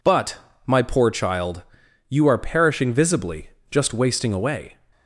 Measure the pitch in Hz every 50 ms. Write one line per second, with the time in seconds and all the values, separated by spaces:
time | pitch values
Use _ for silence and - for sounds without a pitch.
0 | _ 185 185 147 107 - - - - _ _ _ _ - 131 131 123 - - 131
1 | 120 113 110 - - 92 92 90 90 90 87 87 - _ _ _ _ _ _ _
2 | _ _ 131 147 151 147 123 110 - - - 160 165 156 135 - 135 123 117 127
3 | 160 165 175 123 95 87 82 78 - - _ _ _ _ - 147 135 - - 113
4 | 127 131 117 - - 113 101 92 104 139 151 98 - - - _ _ _ _ _
5 | _